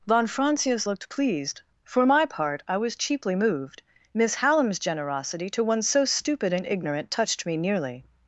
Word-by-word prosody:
Von 230 +2 +5
Francius 265 -2 +1
looked 200 -2 -5
pleased. 170 - -2 0.2
For 255 0 +2
my 295 +3 +7
part, 150 - -4
I 185 - 0
was 230 +2 -2
cheaply 265 -11 -1
moved. 155 -10 -1 0.3
Miss 230 -1 +2
Hallam's 270 - +3
generosity 160 +2 -4
to 230 +1 0
one 225 0 +1
so 280 +5 +4
stupid 260 -7 0
and 180 +1 0
ignorant 155 -7 -3
touched 225 -5 0
me 165 -2 -3
nearly. 160 -8 -3
205 Hz, 165 wpm, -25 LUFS, 165-250 Hz, 0.3 s, my